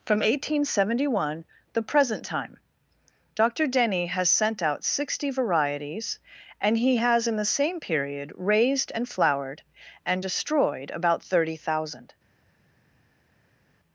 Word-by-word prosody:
From 215 0 +1
eighteen 290 +5 +1
seventy 235 +1 +1
one 155 +2 -4 0.3
the 230 - 0
present 275 -3 +1
time - - -5 0.8
Doctor 235 +8 +2
DENNY 230 -9 +1
has 180 +1 +2
sent 215 -3 +2
out 150 -2 -1
sixty 290 0 -1
varieties, 160 - -1 0.4
and 210 +2 +2
he 250 +2 +3
has 235 0 +3
in 230 -2 0
the 210 - -1
same 310 +9 +1
period 140 -3 -3
raised 225 +8 +2
and 240 +2 -3
flowered, 140 - 0 0.4
and 185 0 0
destroyed 190 - -1
about 170 0 0
thirty 165 -3 +1
thousand. 155 -1 -5
215 Hz, 125 wpm, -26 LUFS, 160-245 Hz, 0.8 s, he